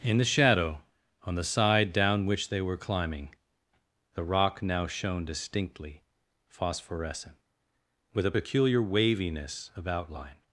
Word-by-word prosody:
In 115 -3 +2
the 125 - +4
shadow, 115 - +5 0.4
on 90 - -5
the 90 - -3
side 105 0 +4
down 100 +1 +3
which 100 0 -1
they 100 - -2
were 95 -1 -2
climbing, 85 -7 -5 0.8
the - - -5
rock 95 +3 +1
now 90 -2 -1
shone 90 -1 -4
distinctly 80 -1 -6 0.5
phosphorescent, 85 -3 -6 0.8
with - - -1
a - - +2
peculiar 130 -3 +2
waviness 95 -8 0
of 90 - -9
outline. 75 -4 -7
90 Hz, 130 wpm, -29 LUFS, 85-105 Hz, 0.8 s, shadow